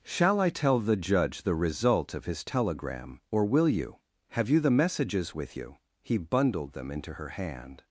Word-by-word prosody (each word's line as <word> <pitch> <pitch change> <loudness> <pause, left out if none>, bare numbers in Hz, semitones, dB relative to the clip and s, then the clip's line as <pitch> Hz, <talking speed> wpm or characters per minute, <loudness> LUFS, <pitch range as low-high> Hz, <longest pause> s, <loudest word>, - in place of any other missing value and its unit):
"Shall 195 +3 +3
I 190 -2 +4
tell 135 -6 +2
the 110 0 +2
judge 95 -1 0
the 95 -5 +1
result 80 -1 +1
of - - -8
his - - -5
telegram, 65 -2 -4
or 105 -1 +2
will 155 +9 +4
you?" - - -2 0.3
"Have 115 -1 -2
you 155 +3 +6
the 145 -5 +4
messages 130 - +1
with 70 -4 -7
you?" - - -10 0.2
He 115 - -1
bundled 90 - 0
them 65 0 -9
into 75 - -8
her - - -9
hand. 70 -8 -9
100 Hz, 190 wpm, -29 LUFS, -, 0.3 s, you